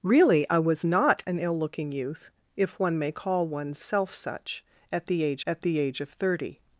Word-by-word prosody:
Really 190 - +7
I - - +5
was 165 0 +2
not 170 +2 +4
an 180 -2 -2
ill 170 -1 -1
looking 155 -1 -4
youth, 140 +3 -6 0.3
if 195 0 -1
one 175 -4 +2
may 150 0 -1
call 180 0 -1
one's 145 -1 -6
self 195 -2 -1
such - - -7 0.3
at 175 - -3
the 175 -4 +1
age 140 -2 -1
at 165 0 -3
the 170 -4 +1
age 135 -2 -1
of 145 0 -6
thirty. 180 0 -2
165 Hz, 205 wpm, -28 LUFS, 145-180 Hz, 0.3 s, Really